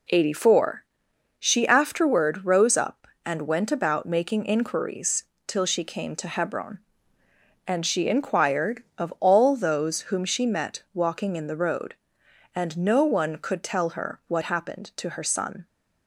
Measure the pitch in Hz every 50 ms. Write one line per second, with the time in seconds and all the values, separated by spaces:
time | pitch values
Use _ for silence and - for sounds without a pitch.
0 | _ - 180 175 160 151 151 - - 226 208 160 - - - - _ _ _ _
1 | _ _ _ _ _ _ _ _ - - - 233 233 - 240 269 302 - - -
2 | 339 294 254 175 156 151 151 196 190 185 185 190 208 240 - 147 - - - _
3 | _ _ _ _ _ 165 170 151 156 143 156 170 208 214 311 262 190 156 151 -
4 | - 170 170 170 170 - 220 214 - - 214 226 240 - - 160 - - - -
5 | 175 - - - - _ _ _ _ - - 202 185 180 - - 165 - - 165
6 | 165 160 156 - - 170 - - 170 - - 98 87 - - - _ _ _ _
7 | _ _ _ _ _ _ _ _ _ _ _ _ _ - 185 170 165 - - 185
8 | 170 - 208 285 277 - - 175 156 143 139 147 156 202 240 - _ _ _ -
9 | 175 165 - _ - 185 190 214 247 277 277 240 220 160 151 147 151 160 160 -
10 | - - 202 185 185 185 - - 247 240 208 165 147 - - - _ _ _ 180
11 | 170 165 165 - 208 202 180 165 151 151 156 151 175 170 139 - - - - _
12 | _ _ _ _ _ _ _ _ _ _ _ 185 180 165 156 175 175 196 220 262
13 | 311 302 247 180 156 160 156 151 - - 196 180 - - - 185 170 165 - -
14 | - - - _ _ _ 170 165 - - 175 170 165 - - - 196 - _ -
15 | - 175 160 160 151 - - - - - - - 165 _ _ _ _ _ _ _
16 | _